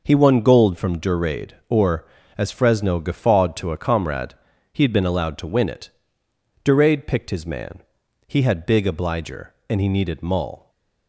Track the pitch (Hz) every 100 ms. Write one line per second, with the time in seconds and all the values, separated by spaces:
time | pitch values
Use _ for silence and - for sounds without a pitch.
0 | - 143 143 127 113 127 107 87 95 85
1 | 95 87 85 64 50 - _ 117 95 80
2 | - _ _ - 104 - 123 110 101 87
3 | 80 - 120 101 90 - 87 78 - 113
4 | 85 69 62 - _ _ _ - 139 104
5 | 92 87 80 76 80 110 92 - - _
6 | _ _ _ _ _ _ - 139 151 147
7 | - 127 - 92 82 67 50 - _ _
8 | _ _ _ 143 131 87 80 110 95 82
9 | 87 82 76 67 - _ _ 101 101 98
10 | 87 80 82 92 67 - _ _ _ _